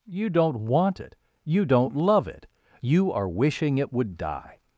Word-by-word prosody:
You 205 Hz, +3 st, -4 dB
don't 160 Hz, -, +1 dB
want 175 Hz, +11 st, +1 dB
it! -, -, -15 dB, 0.3 s
You 180 Hz, +5 st, +1 dB
don't 130 Hz, -2 st, +2 dB
love 195 Hz, +6 st, +3 dB
it! -, -, -14 dB, 0.3 s
You 175 Hz, +9 st, +2 dB
are 100 Hz, -1 st, -2 dB
wishing 140 Hz, -, 0 dB
it 140 Hz, -, -3 dB
would 115 Hz, -8 st, -3 dB
die! -, -, -9 dB
150 Hz, 175 wpm, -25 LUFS, 125-185 Hz, 0.3 s, love